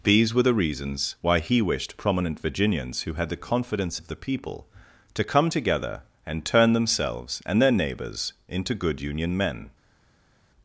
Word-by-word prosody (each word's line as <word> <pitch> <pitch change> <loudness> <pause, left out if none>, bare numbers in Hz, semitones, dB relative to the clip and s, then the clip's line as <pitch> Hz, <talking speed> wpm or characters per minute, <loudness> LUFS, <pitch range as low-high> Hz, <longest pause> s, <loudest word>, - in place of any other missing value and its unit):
These 110 +2 +6
were 125 0 +5
the 125 -1 +4
reasons 70 -7 -1
why 85 0 +4
he 120 +9 +2
wished 100 - -2
prominent 90 -6 -1
Virginians 80 -12 -1
who 80 - -5
had 85 +1 -3
the 85 - -5
confidence 105 -9 -2
of 80 +1 -11
the - - -7
people 135 -1 -7 0.5
to - - 0
come 150 +4 +4
together 160 - -1 0.2
and 80 0 -6
turn 115 0 +6
themselves 115 - 0
and 100 +4 +3
their 135 -1 +7
neighbors 70 - -2
into 95 +7 -3
good 80 - -2
Union 80 +5 -3
men." 100 - -2
95 Hz, 165 wpm, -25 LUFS, 80-115 Hz, 0.5 s, their